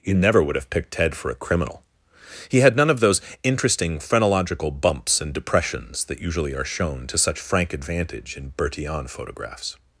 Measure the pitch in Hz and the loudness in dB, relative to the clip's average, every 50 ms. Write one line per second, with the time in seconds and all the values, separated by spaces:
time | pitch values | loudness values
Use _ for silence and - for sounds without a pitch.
0 | _ 98 98 92 90 104 - 98 78 71 71 67 - _ - 87 - _ - - | _ 2 2 4 6 6 6 6 6 6 0 -4 -4 _ -2 -2 -2 _ -2 0
1 | 85 80 71 - - 71 - - - - 87 85 87 - - - _ _ _ _ | 0 0 0 -4 -6 -6 -6 -6 -2 0 0 0 0 -2 -6 -14 _ _ _ _
2 | _ _ _ - - - - - - - - 123 131 139 113 135 147 156 151 120 | _ _ _ -20 -20 -20 -18 -18 -6 2 4 8 8 8 6 6 4 4 4 4
3 | 113 101 95 - - - - _ - 131 131 131 - 120 - - 90 82 80 76 | 4 4 4 2 -2 -8 -16 _ 0 0 0 2 0 0 0 0 0 -2 -2 -4
4 | - - 117 117 110 101 98 95 92 87 - - 78 76 69 69 73 87 76 - | -2 0 2 4 4 4 4 2 2 -2 -4 -4 -4 -6 -4 0 0 0 0 0
5 | - - - - 76 76 67 - - - - 90 85 - - 62 57 - - - | -2 0 0 0 0 -4 -6 -8 -4 0 0 0 0 0 -8 -8 -10 -10 -8 -8
6 | - - - - 87 87 80 87 76 69 67 65 67 - - - 90 78 69 65 | -6 -6 -8 -6 -6 -4 -2 -2 -2 -2 -4 -6 -6 -6 -4 -4 -4 -4 -4 -6
7 | 64 62 - - - - 78 - - - - 90 87 82 - 69 69 - 85 85 | -8 -4 -2 0 0 0 -2 -4 -4 -2 0 0 0 -2 -4 -8 -6 -6 -4 -4
8 | 87 - - - - - - 69 67 67 - - 73 73 - - 76 71 78 76 | -4 -4 -6 -12 -12 -12 -14 -12 -12 -12 -4 -4 -4 -4 -4 -6 -6 -6 -6 -6
9 | 69 - - - 62 - - - - 55 - - - - - _ _ _ _ _ | -8 -8 -12 -12 -12 -12 -12 -12 -12 -12 -12 -12 -12 -12 -12 _ _ _ _ _